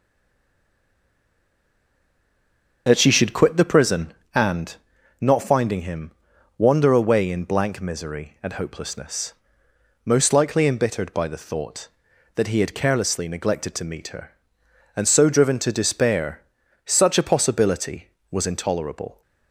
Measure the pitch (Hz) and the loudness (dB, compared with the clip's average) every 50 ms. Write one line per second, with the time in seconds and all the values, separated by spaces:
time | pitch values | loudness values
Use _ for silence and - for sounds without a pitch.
0 | _ _ _ _ _ _ _ _ _ _ _ _ _ _ _ _ _ _ _ _ | _ _ _ _ _ _ _ _ _ _ _ _ _ _ _ _ _ _ _ _
1 | _ _ _ _ _ _ _ _ _ _ _ _ _ _ _ _ _ _ _ _ | _ _ _ _ _ _ _ _ _ _ _ _ _ _ _ _ _ _ _ _
2 | _ _ _ _ _ _ _ _ _ _ _ _ _ _ _ _ _ 127 120 - | _ _ _ _ _ _ _ _ _ _ _ _ _ _ _ _ _ 4 4 6
3 | - 139 123 - 123 104 - - 160 - - 170 170 - - 160 131 104 98 85 | 6 4 4 4 2 0 4 2 2 4 4 2 0 4 4 4 4 4 0 -4
4 | 82 80 - _ _ _ _ 127 110 101 87 85 82 - - _ _ _ _ _ | -4 -8 -12 _ _ _ _ 0 2 2 0 -4 -6 -8 -12 _ _ _ _ _
5 | _ _ _ _ 120 127 139 123 - - 143 131 123 107 101 92 85 92 85 80 | _ _ _ _ 2 2 2 2 2 0 0 2 2 -2 -2 -4 -4 -8 -8 -8
6 | 78 78 _ _ _ _ _ _ _ _ _ - 104 120 139 156 147 139 131 123 | -10 -14 _ _ _ _ _ _ _ _ _ 2 4 4 4 6 4 4 4 4
7 | 110 107 117 107 95 90 90 90 87 - 98 98 98 104 95 - 95 90 82 78 | 4 4 2 2 2 0 -4 -6 -4 -2 -2 -2 -2 -2 -6 -8 -8 -8 -8 -8
8 | 85 76 76 76 76 73 _ _ - 95 - - 90 71 - - 76 - - - | -8 -10 -10 -10 -12 -14 _ _ -12 -10 -8 -8 -10 -10 -8 -12 -12 -12 -12 -14
9 | 69 - - - - - _ _ _ _ _ _ _ _ _ _ _ _ _ _ | -14 -12 -10 -10 -10 -10 _ _ _ _ _ _ _ _ _ _ _ _ _ _
10 | _ 107 117 131 - - - 143 151 147 - 160 156 147 131 113 120 110 - - | _ 0 2 2 2 4 4 4 2 2 0 2 2 2 2 0 -2 -2 -2 -6
11 | 95 85 _ 85 82 80 76 76 - - - 80 73 57 - - - _ _ _ | -8 -4 _ -4 -4 -4 -6 -12 -10 -8 -8 -8 -8 -8 -12 -18 -20 _ _ _
12 | _ _ _ _ _ _ _ - 113 104 110 110 98 90 - - - 139 135 123 | _ _ _ _ _ _ _ -4 -2 0 0 0 0 0 -2 -2 -2 0 0 0
13 | 101 - - - 87 82 85 85 - 110 101 - - 90 - - 87 82 82 78 | -2 -4 -4 -6 -6 -8 -8 -4 -2 -2 -2 -2 -6 -10 -8 -8 -8 -8 -10 -10
14 | - - - - - - _ _ _ _ _ _ _ _ _ _ _ _ _ - | -12 -14 -16 -16 -16 -18 _ _ _ _ _ _ _ _ _ _ _ _ _ -4
15 | 104 - - - 147 156 139 143 139 127 135 117 - 123 104 113 104 - - - | -2 2 4 4 4 4 6 4 4 4 2 -2 -2 -2 -2 0 -2 -2 0 0
16 | 127 120 107 87 78 73 78 - _ _ _ _ _ _ _ _ _ - - - | 0 0 0 0 -4 -6 -10 -14 _ _ _ _ _ _ _ _ _ -4 0 2
17 | 190 180 - 180 160 - 175 147 - - 120 - 110 98 90 - - - 73 80 | 2 2 2 0 0 0 0 0 0 -2 2 2 2 2 0 -4 -6 -10 -12 -14
18 | - _ _ _ _ _ - 95 90 92 90 - - 98 90 87 78 73 73 - | -16 _ _ _ _ _ -6 -4 -4 -4 -6 -4 -4 -4 -4 -4 -6 -8 -10 -10
19 | - - - _ _ _ _ _ _ _ | -12 -14 -14 _ _ _ _ _ _ _